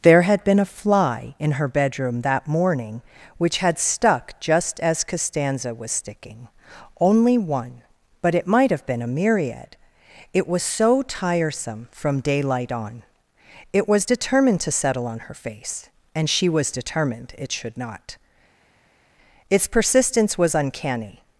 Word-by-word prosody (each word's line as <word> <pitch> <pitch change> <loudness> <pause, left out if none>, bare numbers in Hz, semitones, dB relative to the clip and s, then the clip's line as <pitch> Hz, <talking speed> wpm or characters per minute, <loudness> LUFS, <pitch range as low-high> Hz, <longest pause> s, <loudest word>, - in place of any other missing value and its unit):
There 170 +1 +10
had 200 0 +2
been 200 0 +4
a 200 - +3
fly 195 -7 0
in 150 0 0
her 145 +1 -1
bedroom 130 -2 -1
that 135 +4 -1
morning 150 -9 -1 0.4
which 170 0 +1
had 175 -3 +1
stuck 225 +1 +2
just 160 +1 0
as 165 -1 +1
Costanza 135 -8 -3
was 115 0 -10
sticking; 110 +3 -7 0.5
only 225 +7 +5
one, 125 - -4 0.4
but 175 -1 +2
it 175 0 0
might 245 +7 +4
have 150 - -2
been 120 -3 -3
a - - -7
myriad 165 - -1 0.6
it 190 0 +1
was 175 0 -1
so 235 +4 +3
tiresome 160 - -4
from 140 -3 -3
daylight 135 -3 -1
on. 115 -1 -8 0.7
It 200 +2 +1
was 205 -2 +4
determined 250 -3 +2
to 155 - -3
settle 130 -4 0
on 115 0 -9
her - - -15
face, 110 -2 -10 0.2
and 155 -1 -1
she 185 - +3
was 155 -5 +1
determined 125 -2 -5
it 135 -3 -10
should 115 -2 -6
not. 120 -4 -12 1.3
Its 195 -1 +4
persistence 235 -1 +3
was 170 -2 +2
uncanny. 130 -7 -4
155 Hz, 150 wpm, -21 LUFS, 125-185 Hz, 1.3 s, There